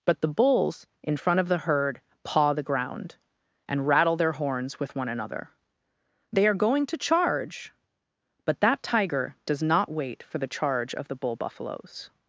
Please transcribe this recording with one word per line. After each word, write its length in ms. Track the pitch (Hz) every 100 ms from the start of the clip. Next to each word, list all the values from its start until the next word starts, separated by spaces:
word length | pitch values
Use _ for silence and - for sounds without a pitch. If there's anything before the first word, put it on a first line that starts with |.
But 160 | - 165
the 60 | 160
bulls 600 | 147 269 240 156 - - _
in 140 | - 151
front 240 | - 175
of 80 | 175
the 120 | 175
herd 400 | - 143 139 131 _ _
paw 300 | - 160 147
the 80 | 147
ground, 540 | 139 135 127 - 175 - _ _ _ _ -
and 200 | 143 139
rattle 280 | 143 170 165
their 180 | 160
horns 460 | 143 143 127 127 -
with 160 | 139 135
one 120 | 123
another. 420 | 117 107 - - _ _ _ _ _ _ _ _
They 140 | 196 208
are 60 |
going 320 | 190 214 285 285
to 100 | 294
charge! 760 | - 330 330 147 113 - - _ _ _ _ _ _ _ -
But 140 | 196
that 200 | 220 277
tiger 540 | - 233 190 139 127 - -
does 160 | 143
not 300 | 156 170 -
wait 320 | 156 131 -
for 140 | - 147
the 100 | 135
charge 460 | - 147 127 120
of 140 | - -
the 80 | 131
bull 200 | 123 117
buffaloes. 760 | - - 117 101 - - - _